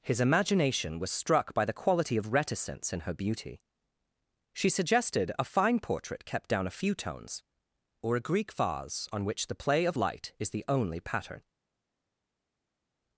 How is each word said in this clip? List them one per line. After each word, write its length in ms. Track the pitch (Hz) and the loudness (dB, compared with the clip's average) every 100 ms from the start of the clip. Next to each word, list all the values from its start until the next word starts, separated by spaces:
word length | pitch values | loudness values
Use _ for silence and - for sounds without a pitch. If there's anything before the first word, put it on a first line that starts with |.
His 180 | - 113 | 0 2
imagination 760 | 123 170 202 196 139 - 85 82 | 4 4 4 4 4 2 -4 -4
was 140 | 90 | -2
struck 420 | - - 156 - | -2 4 2 4
by 120 | - | 0
the 80 | 107 | 0
quality 440 | - - 175 156 110 | 0 2 2 2 0
of 160 | 107 | 2
reticence 580 | 131 151 110 - 69 - | 0 2 -4 -6 -6 -4
in 100 | 87 | -4
her 120 | 92 | -4
beauty. 480 | 82 98 110 64 - _ _ _ _ _ _ _ _ _ | -2 -2 -2 -6 -14 _ _ _ _ _ _ _ _ _
She 180 | - 196 | 0 2
suggested 600 | 190 175 233 233 117 87 - | 2 2 2 2 0 0 -2
a 60 | |
fine 360 | - - 202 240 | 0 2 4 2
portrait 460 | - 107 - - | 0 -4 -4 -10
kept 240 | - - - | -4 -6 0
down 160 | 104 | 0
a 60 | 95 | 0
few 240 | - 196 | -2 -2
tones, 480 | 196 - 65 53 - _ _ _ _ _ _ | 0 -4 -6 -10 -12 _ _ _ _ _ _
or 140 | 113 | -2
a 60 | 120 | -2
Greek 300 | 117 185 214 | 2 0 0
vase 560 | - 104 71 69 - - | 0 0 0 -6 -8 -4
on 140 | 107 | -2
which 220 | 98 - - | -2 -2 -6
the 80 | |
play 300 | - - 147 | -2 2 2
of 140 | 175 143 | 2 2
light 380 | 95 57 - _ | -2 -2 -14 _
is 120 | 107 | -4
the 140 | 110 - | -2 0
only 320 | 139 101 82 | 0 2 -2
pattern. 420 | - 107 - - _ _ _ _ _ _ _ _ _ _ _ _ _ _ _ _ _ | -4 -6 -6 -14 _ _ _ _ _ _ _ _ _ _ _ _ _ _ _ _ _